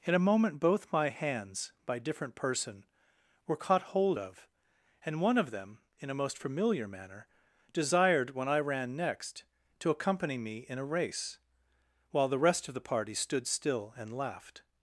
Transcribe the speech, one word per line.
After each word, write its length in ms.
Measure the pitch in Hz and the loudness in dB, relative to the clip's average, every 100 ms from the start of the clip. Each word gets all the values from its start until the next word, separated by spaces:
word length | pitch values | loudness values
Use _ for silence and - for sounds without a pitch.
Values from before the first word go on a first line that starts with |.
In 120 | - | 4
a 40 | 180 | 4
moment 400 | 185 220 220 147 | 6 4 4 4
both 320 | 165 202 - | 2 2 2
my 180 | 160 151 | 0 0
hands, 640 | - 151 123 98 95 - _ | 0 -4 -2 -6 -10 -10 _
by 140 | - 123 | -6 -4
different 340 | 123 151 135 | -4 -6 -8
person, 520 | - 135 123 - 98 - _ _ _ _ _ | -4 -2 -2 -4 -10 -20 _ _ _ _ _
were 100 | - | -6
caught 280 | 160 - 185 | -4 2 2
hold 360 | - 190 196 131 | 2 2 2 2
of, 300 | 95 - - _ _ _ _ _ | -4 -12 -20 _ _ _ _ _
and 160 | - 156 | -6 0
one 160 | 196 247 | 4 4
of 140 | 151 | 2
them, 300 | 104 98 110 _ _ | -4 -10 -16 _ _
in 100 | 139 | -6
a 60 | |
most 220 | 139 139 - | -2 -2 -2
familiar 500 | 139 139 226 185 104 | -6 0 0 0 -4
manner, 400 | 95 95 98 - _ _ _ _ | -8 -12 -16 -20 _ _ _ _
desired, 580 | - 143 175 185 160 127 | -2 4 6 6 6 2
when 160 | 131 131 | -2 0
I 120 | 147 | 0
ran 360 | 143 135 123 | 0 -2 -4
next, 480 | 139 170 101 - - _ _ _ _ | -2 -4 -4 -10 -14 _ _ _ _
to 100 | 165 | -2
accompany 460 | 151 - 190 165 127 | 2 0 0 -2 -4
me 220 | 110 110 - | -6 -8 -8
in 100 | 127 | -8
a 60 | |
race; 540 | 139 165 123 - - - _ _ _ _ _ _ _ | -4 -2 -2 -4 -10 -12 _ _ _ _ _ _ _
while 180 | 147 135 | 2 2
the 100 | 131 | 6
rest 300 | 165 175 - | 4 4 -4
of 60 | |
the 60 | 127 | -10
party 320 | - 120 107 | -2 -2 -2
stood 340 | 104 - 139 123 | -4 -2 -2 -2
still 460 | - 151 123 104 117 | -2 0 -2 -4 -12
and 160 | 110 | -10
laughed. 500 | 123 135 87 - - _ _ | -6 -6 -8 -18 -20 _ _